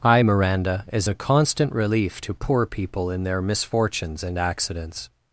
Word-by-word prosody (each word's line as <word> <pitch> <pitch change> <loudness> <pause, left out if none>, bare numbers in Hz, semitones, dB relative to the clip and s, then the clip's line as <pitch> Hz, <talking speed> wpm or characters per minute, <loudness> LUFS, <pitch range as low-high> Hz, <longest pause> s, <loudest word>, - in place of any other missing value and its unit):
I 120 0 +7
Miranda 95 -3 +2
is 105 -3 0
a 105 - 0
constant 145 +6 +3
relief 105 -3 0
to 105 - -6
poor 120 +2 +1
people 95 -3 -5
in 90 0 -4
their 95 0 -2
misfortunes 100 -4 -1
and 90 -1 -5
accidents. 85 -2 -3
100 Hz, 160 wpm, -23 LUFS, 90-110 Hz, -, I